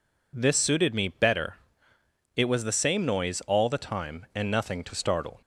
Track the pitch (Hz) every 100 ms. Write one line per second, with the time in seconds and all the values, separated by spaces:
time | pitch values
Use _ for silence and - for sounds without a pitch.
0 | _ _ _ 123 131 - - 156 170 110
1 | 95 - 113 98 78 - _ _ _ _
2 | _ _ _ - 123 123 110 - 147 196
3 | 160 98 90 90 - 104 117 139 - 101
4 | 78 80 - 104 104 107 - 90 82 -
5 | - 85 76 -